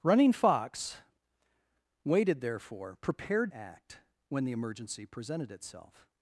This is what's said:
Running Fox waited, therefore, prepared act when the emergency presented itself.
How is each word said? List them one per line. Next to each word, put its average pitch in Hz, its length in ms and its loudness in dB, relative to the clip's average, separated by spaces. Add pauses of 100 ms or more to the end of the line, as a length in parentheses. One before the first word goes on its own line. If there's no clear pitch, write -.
Running 240 300 8
Fox 135 640 2 (1040)
waited, 170 380 2
therefore, 110 600 -8
prepared 208 520 -2
act 101 460 -16 (300)
when 135 160 -2
the 127 80 -4
emergency 113 520 -8
presented 123 460 -8
itself. - 560 -18 (140)